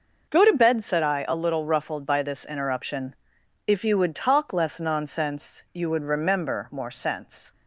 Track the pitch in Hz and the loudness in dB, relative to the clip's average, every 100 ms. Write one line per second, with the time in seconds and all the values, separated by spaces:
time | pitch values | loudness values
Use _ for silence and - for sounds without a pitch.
0 | _ _ _ 320 427 311 233 240 - 170 | _ _ _ 6 6 8 4 4 0 0
1 | 151 143 139 156 170 160 151 156 - 151 | 2 0 -2 -2 0 0 0 0 0 -8
2 | 139 143 143 139 - 147 139 127 - 139 | 0 0 0 -4 -6 -4 -2 -4 -4 -6
3 | 131 - _ _ _ _ - 202 220 202 | -6 -10 _ _ _ _ -2 0 2 2
4 | 180 151 - 285 302 180 160 - 160 151 | 2 0 2 2 2 -2 0 -2 -2 -2
5 | 151 - 151 143 - - _ 175 170 160 | -2 -2 -2 -4 -6 -8 _ -6 -2 -2
6 | 147 151 165 196 147 110 - 139 123 - | 0 0 0 0 -2 -4 -6 -8 -6 -4
7 | 160 95 - - - _ | -4 -4 -8 -8 -10 _